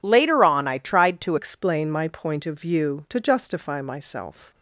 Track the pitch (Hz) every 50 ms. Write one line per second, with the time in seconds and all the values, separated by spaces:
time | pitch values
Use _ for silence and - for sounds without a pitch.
0 | - 196 226 247 302 320 320 277 208 160 143 143 139 139 131 135 - - - 185
1 | 175 180 180 175 - 185 165 147 - - - _ - 185 165 151 156 156 151 156
2 | 160 160 - - - 160 151 147 - 170 151 151 - 165 170 160 151 147 139 147
3 | 147 _ - 247 220 294 254 247 - - - 165 - - 143 143 139 135 127 143
4 | 139 - - - 92 78 71 _ - - _ _